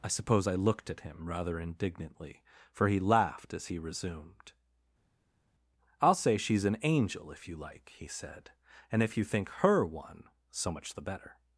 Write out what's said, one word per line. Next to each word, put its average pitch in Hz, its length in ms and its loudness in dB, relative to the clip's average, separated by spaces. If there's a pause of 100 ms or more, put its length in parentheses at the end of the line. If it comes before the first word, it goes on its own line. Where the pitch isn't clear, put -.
I - 40 -6
suppose 101 400 2
I 92 80 0
looked 101 340 2
at - 120 -10
him 80 260 -12
rather 87 320 -4
indignantly; 85 800 -8 (300)
for - 160 2
he 101 120 2
laughed 95 540 2
as - 140 -8
he 90 120 -6
resumed, 80 760 -10 (1500)
"I'll 175 160 8
say 113 200 4
she's 101 280 2
an 101 180 2
angel, 135 480 2
if - 160 -16
you 85 100 -10
like," 73 340 -14
he - 180 -16
said; - 420 -12 (400)
"and 110 100 2
if 110 160 0
you 110 60 2
think 101 260 -2
her 185 380 4
one, - 440 -14 (200)
so - 220 -4
much - 220 -10
the - 80 -12
better. - 360 -10 (180)